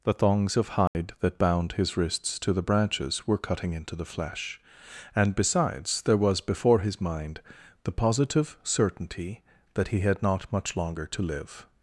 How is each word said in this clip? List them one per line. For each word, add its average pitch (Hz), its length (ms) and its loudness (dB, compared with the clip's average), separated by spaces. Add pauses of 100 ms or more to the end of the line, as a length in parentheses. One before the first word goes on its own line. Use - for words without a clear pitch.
The 107 100 2
thongs 101 440 2
of 113 120 0
hide 90 500 0
that - 200 0
bound 87 360 2
his 95 240 0
wrists - 420 -2
to - 140 0
the 92 80 2
branches 104 680 0
were 107 100 2
cutting 90 360 -4
into 82 240 -8
the 82 80 -6
flesh, - 560 -8 (520)
and 101 220 2
besides, - 680 0
there 113 140 4
was 101 240 2
before 113 400 4
his 98 220 -4
mind 80 400 -6 (420)
the - 80 -2
positive 135 720 0
certainty 92 800 -2 (300)
that 98 160 -2
he 104 100 0
had 98 240 2
not 95 300 0
much - 240 -4
longer 82 300 -4
to - 140 -6
live. 76 460 -6 (160)